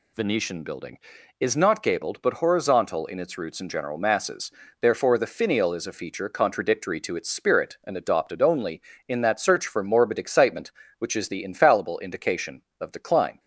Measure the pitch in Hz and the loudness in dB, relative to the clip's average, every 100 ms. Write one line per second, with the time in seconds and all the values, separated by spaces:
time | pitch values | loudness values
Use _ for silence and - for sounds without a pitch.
0 | _ - 104 110 - 90 78 67 64 65 | _ -6 -4 -2 -4 -8 -10 -10 -12 -18
1 | - - - _ 127 131 190 220 113 87 | -20 -20 -20 _ -2 2 2 2 0 -2
2 | 78 104 127 123 165 175 139 123 104 85 | -4 -2 -2 0 0 2 4 2 2 -4
3 | 80 92 87 - 82 - 90 80 71 78 | -6 -10 -10 -8 -10 -10 -8 -6 -6 -4
4 | 104 101 - 52 - _ - _ 120 113 | 0 0 -2 -12 -14 _ -20 _ 2 4
5 | 131 120 110 - 226 127 90 87 92 - | 2 2 0 -2 0 2 0 -2 -8 -10
6 | 85 - 98 - 104 101 101 107 - 78 | -12 -8 -8 0 0 0 0 0 -2 -6
7 | - 85 - - 208 117 71 - - 95 | -6 -8 -8 -4 2 2 2 -8 -10 -8
8 | 85 82 - 85 147 156 95 80 - - | 0 0 0 2 2 2 -4 -8 -16 -20
9 | - 123 117 107 - 180 - 107 98 117 | -6 0 0 2 2 2 0 -4 2 4
10 | 113 107 - - 131 82 73 _ - _ | 4 0 0 4 4 2 -14 _ -20 _
11 | 113 110 95 98 92 90 156 110 87 85 | -6 -4 -4 -6 -8 4 6 6 0 -8
12 | 95 92 - 90 - 67 _ _ 82 - | -8 -4 -2 -2 -6 -12 _ _ -12 -12
13 | - 165 67 - | 0 2 2 -4